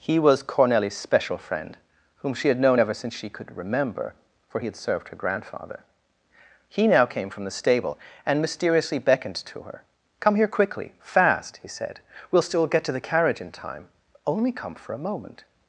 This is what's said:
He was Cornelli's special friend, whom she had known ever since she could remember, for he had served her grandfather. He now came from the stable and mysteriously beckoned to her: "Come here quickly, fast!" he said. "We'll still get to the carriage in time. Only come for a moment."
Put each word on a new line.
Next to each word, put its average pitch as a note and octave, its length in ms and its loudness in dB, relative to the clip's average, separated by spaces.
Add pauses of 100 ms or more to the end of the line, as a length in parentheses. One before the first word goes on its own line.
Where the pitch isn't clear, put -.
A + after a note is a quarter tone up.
He D#3+ 160 0
was D3+ 240 6
Cornelli's A#2 560 2
special - 400 0
friend, - 400 -8 (460)
whom C#3 100 -2
she C3 140 0
had B2+ 120 4
known B2+ 220 6
ever G#2+ 160 2
since - 180 -8
she - 160 -12
could - 280 -14
remember, G#2 580 -4 (320)
for - 140 -6
he A#2+ 80 -4
had G2+ 100 -6
served - 320 -4
her - 80 -14
grandfather. - 680 -8 (840)
He G#3+ 180 0
now D3+ 200 6
came G2 240 -8
from G2+ 160 -10
the F#2+ 40 -4
stable F#2+ 480 0 (280)
and D3 160 2
mysteriously D#3+ 560 0
beckoned A#2+ 380 0 (100)
to - 160 -14
her: - 220 -16 (360)
"Come G#3+ 160 4
here G#3+ 120 4
quickly, - 520 -2
fast!" D3 640 2
he - 60 -16
said. - 320 -10 (300)
"We'll F3 120 4
still E3 260 0
get D#3 180 0
to D3 80 -4
the C3 60 -4
carriage D#3+ 420 0
in F2 120 -12
time. D2 340 -12 (400)
Only G#3+ 240 0
come B2 240 -10
for - 200 -10
a C3+ 100 -10
moment." C#3+ 400 -10 (240)